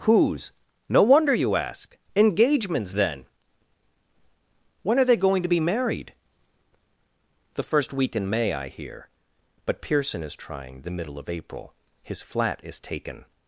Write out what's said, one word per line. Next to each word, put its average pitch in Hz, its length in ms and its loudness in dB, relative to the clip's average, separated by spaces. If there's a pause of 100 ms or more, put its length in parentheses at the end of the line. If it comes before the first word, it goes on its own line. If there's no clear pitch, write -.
"Whose? 151 460 2 (380)
No 131 140 6
wonder 277 320 6
you 120 200 0
ask! - 420 -6 (180)
Engagements, 196 800 2
then." 80 320 -2 (1600)
"When 233 160 2
are 262 60 4
they 240 120 4
going 190 260 2
to 170 60 -4
be 170 100 2
married?" 170 540 -2 (1400)
"The 139 80 -2
first 143 300 0
week 135 220 -2
in 98 140 -2
May, 107 240 0
I 69 160 -6
hear. 62 400 -14 (560)
But - 160 -4
Pearson 135 420 -2
is 76 120 -8
trying 67 480 -12
the 85 80 -8
middle 78 280 -8
of 71 100 -10
April. 76 460 -10 (260)
His - 220 -10
flat 113 400 -4
is 80 160 -8
taken." - 460 -10 (220)